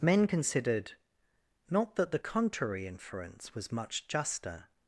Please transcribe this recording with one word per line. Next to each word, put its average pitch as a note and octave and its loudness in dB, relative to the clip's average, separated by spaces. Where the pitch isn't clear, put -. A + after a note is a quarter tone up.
Men G3 6
considered B2 0
not A3 0
that F3 2
the D#3 0
contrary B2 0
inference F#2 -10
was G#2 -8
much - -6
juster. F#2+ -4